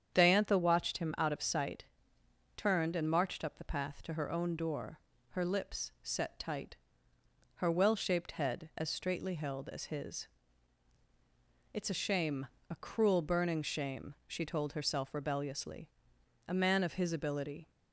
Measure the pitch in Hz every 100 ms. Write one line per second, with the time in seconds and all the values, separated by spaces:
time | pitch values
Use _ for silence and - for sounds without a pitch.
0 | _ - 175 196 214 196 170 170 - -
1 | 160 - 156 147 - 156 139 - - _
2 | _ _ _ _ _ - 208 180 160 170
3 | 156 165 185 - 156 - - 151 143 -
4 | - 160 151 170 175 165 165 139 117 160
5 | _ _ _ - 180 196 - - - _
6 | - - 156 - - 147 - - _ _
7 | _ _ _ _ _ - 175 170 202 220
8 | - 175 - - 139 120 160 - 160 -
9 | 185 185 185 165 151 135 143 - - 147
10 | - - - _ _ _ _ _ _ _
11 | _ _ _ _ _ _ _ 214 - 185
12 | - 190 156 139 135 _ _ 160 - -
13 | 214 185 156 175 175 160 147 - 139 131
14 | - - _ - 160 156 147 151 139 143
15 | 131 147 143 143 143 131 - - 160 _
16 | _ _ _ _ - 185 185 190 180 -
17 | 175 160 151 143 139 151 160 _ _